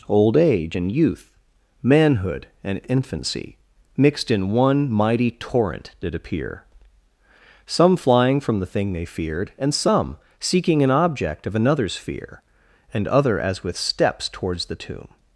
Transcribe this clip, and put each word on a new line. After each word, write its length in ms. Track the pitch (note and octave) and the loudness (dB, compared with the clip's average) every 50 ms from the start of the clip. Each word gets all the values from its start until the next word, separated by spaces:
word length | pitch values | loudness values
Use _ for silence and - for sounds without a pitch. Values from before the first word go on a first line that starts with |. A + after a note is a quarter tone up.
| _ | _
Old 280 | - G#2 G#2 G#2 A2+ A2 | 2 4 4 4 6 4
age 400 | D3 E3+ E3 A#2+ F2+ D#2 E2 - | 4 4 4 2 0 -2 -4 -4
and 160 | F#2+ F2 F#2+ | -4 -4 -2
youth, 380 | G#2 D3+ E3 B2 E2+ - - _ _ _ _ _ _ _ _ _ _ _ | 0 2 2 0 0 -4 -12 _ _ _ _ _ _ _ _ _ _ _
manhood 640 | - A#2+ C#3 D#3 D#3+ D3+ C#3 G2+ F2 F2+ D2 C2+ - _ _ _ - | 2 4 4 6 6 4 4 2 0 -4 -6 -6 -10 _ _ _ -8
and 160 | G2 G2 - - | -6 -6 -6 -4
infancy. 680 | - B2+ C3+ B2+ - - D#2 C2+ - - G#1+ G1+ - - _ _ _ _ _ _ _ _ | -2 -2 -2 -2 -2 -8 -8 -6 -6 -8 -8 -10 -10 -18 _ _ _ _ _ _ _ _
Mixed 340 | - C3+ D3 C#3+ - - - | 2 2 2 2 0 -2 -2
in 200 | A#2 G2+ F#2 F#2+ | 0 0 0 0
one 380 | G#2 A#2+ B2+ C3+ C#3 C#3+ C#3+ C3+ | 2 2 2 2 2 0 0 0
mighty 420 | A2 G#2 G#2+ A2 A#2+ A#2 B2 A#2 | 0 0 2 2 2 2 0 -2
torrent 640 | - _ - - - B2 A2 F2+ C2 - - - - _ | -2 _ -12 -2 -2 0 0 0 -4 -10 -14 -18 -14 _
did 160 | - F2 D#2+ | -8 -6 -6
appear; 480 | E2 - - G2 D#2+ B1 G#1 - F2+ _ _ _ - - - _ _ _ _ _ _ _ _ _ _ _ - - _ _ | -6 -8 -6 -6 -6 -6 -8 -10 -14 _ _ _ -20 -20 -20 _ _ _ _ _ _ _ _ _ _ _ -20 -20 _ _
Some 300 | - - - E3 F#3 F#3 | -8 2 4 4 4 4
flying 440 | E3 - C3+ B2 B2 B2 B2+ C3+ C#3+ | 4 4 4 4 6 4 4 2 0
from 200 | - - A2+ G2+ | 0 -2 -2 -2
the 60 | F#2 | -2
thing 280 | - - G#2 G2+ G2+ F2+ | -4 -4 -4 -2 -2 -4
they 120 | E2 E2+ | -6 -6
feared, 460 | - - - E2 D#2 D#2 E2 G#2 - _ | -8 -6 -6 -6 -4 -4 -6 -6 -8 _
and 160 | - C3+ C#3+ D3 | -4 -4 -2 -2
some 440 | - - - A3 D#3+ F2 C2+ C#2+ - _ _ _ _ | 0 0 2 2 2 0 -4 -8 -14 _ _ _ _
Seeking 420 | - - - F#3 E3+ F#3+ D#3+ D3 | -6 -2 -2 0 2 2 2 2
an 80 | C#3 C3 | 2 2
object 560 | C3 D3 E3+ F3 D3 - F#2+ D#2 D#2 - - | 2 2 2 0 -2 -2 -4 -6 -6 -6 -8
of 80 | G#2+ F#2+ | -4 -2
another's 440 | A2 A2 C3 D#3 C3 A2+ F2 - | 2 2 2 2 2 -2 -4 -6
fear; 440 | - - - C#2 - - - - - _ _ _ _ _ _ _ _ _ _ - | -10 -10 -10 -10 -10 -12 -14 -18 -20 _ _ _ _ _ _ _ _ _ _ -4
And 140 | A2 G2+ | -4 -2
other, 320 | - - C#3 C#3+ B2+ G2+ D#2+ | 2 2 2 2 2 0 0
as 220 | B1 F#2+ F#2+ - | -2 -4 -4 -4
with 140 | - F2 E2+ | -6 -8 -6
steps 540 | - - - - - D3+ A#2+ - - - - | -4 -6 -6 -2 0 0 0 0 -4 -12 -12
towards 360 | - - - F#2 F2+ F2 - | -8 -6 -6 -6 -4 -6 -8
the 100 | - E2 | -10 -10
tomb. 360 | - - - - - - - _ _ _ _ _ | -12 -10 -12 -12 -14 -14 -20 _ _ _ _ _